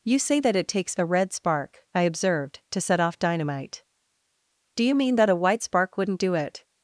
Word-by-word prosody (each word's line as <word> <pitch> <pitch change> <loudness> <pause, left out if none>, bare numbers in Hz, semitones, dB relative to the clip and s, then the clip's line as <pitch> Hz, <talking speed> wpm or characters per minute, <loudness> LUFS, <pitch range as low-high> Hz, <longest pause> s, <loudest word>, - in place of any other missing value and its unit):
"You 245 +4 +2
say 290 +2 +2
that 245 -7 +2
it 180 -3 0
takes 190 -3 -2
a 180 - +1
red 180 +2 +1
spark," 155 -8 -3
I 180 - +2
observed, 170 -4 -1
"to 195 - -2
set 180 0 +2
off 170 0 0
dynamite. 155 -6 -3 0.9
Do 235 - +1
you 265 +3 +3
mean 260 -2 +2
that 220 -3 +5
a 190 - +5
white 185 +6 +1
spark 185 -1 0
wouldn't 195 -1 -2
do 185 -2 +1
it?" 150 -4 -4
185 Hz, 210 wpm, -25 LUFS, 170-215 Hz, 0.9 s, that